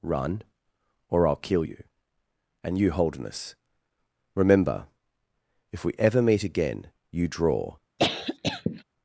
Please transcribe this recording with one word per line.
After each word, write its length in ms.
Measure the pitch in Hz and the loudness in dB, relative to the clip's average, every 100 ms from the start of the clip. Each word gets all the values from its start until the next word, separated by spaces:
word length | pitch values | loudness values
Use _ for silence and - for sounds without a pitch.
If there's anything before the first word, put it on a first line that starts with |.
run, 400 | 82 73 67 104 - _ _ _ _ _ _ | -2 -4 -2 -6 -12 _ _ _ _ _ _
or 180 | 85 82 | 2 2
I'll 80 | |
kill 300 | 73 - 92 | 0 -2 -2
you. 220 | 78 - - _ _ _ _ _ _ _ | -2 -10 -20 _ _ _ _ _ _ _
And 140 | - 92 | -6 0
you, 140 | 101 | 0
Holderness! 640 | 82 82 69 53 - - - _ _ _ _ _ _ _ 98 | 2 -2 -2 -12 -12 -16 -20 _ _ _ _ _ _ _ 2
Remember! 520 | 95 98 78 50 - _ _ _ _ _ _ _ _ | 6 6 6 -2 -10 _ _ _ _ _ _ _ _
If 120 | 98 | -6
we 100 | - - | -6 2
ever 240 | 110 120 | 2 4
meet 220 | 117 104 | 4 2
again 440 | 98 90 76 52 - _ _ | 0 -2 -2 -4 -14 _ _
you 160 | 82 85 | -4 -4
draw!" 500 | - 82 57 50 - _ _ - - - - - - - - _ _ | 0 0 0 -4 -12 _ _ -4 -4 -10 -6 -8 -6 -8 -10 _ _